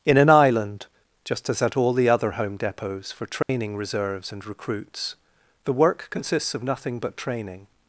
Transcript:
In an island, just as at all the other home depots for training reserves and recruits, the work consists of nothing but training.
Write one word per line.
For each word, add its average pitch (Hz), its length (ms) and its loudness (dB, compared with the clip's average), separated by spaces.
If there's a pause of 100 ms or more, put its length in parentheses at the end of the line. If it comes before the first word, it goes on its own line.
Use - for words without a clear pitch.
In 143 140 6
an 143 120 8
island, 117 580 6 (360)
just - 240 -6
as 117 140 -2
at 120 160 0
all 123 160 2
the 123 160 4
other 117 220 2
home 101 260 -6
depots 98 540 -8
for - 160 -10
training 113 480 -4
reserves 101 580 -6
and 101 140 -14
recruits, - 680 -10 (520)
the 139 80 -2
work 156 360 2
consists - 440 -4
of 120 100 -8
nothing 127 340 -6
but 120 200 -8
training. 101 480 -8 (220)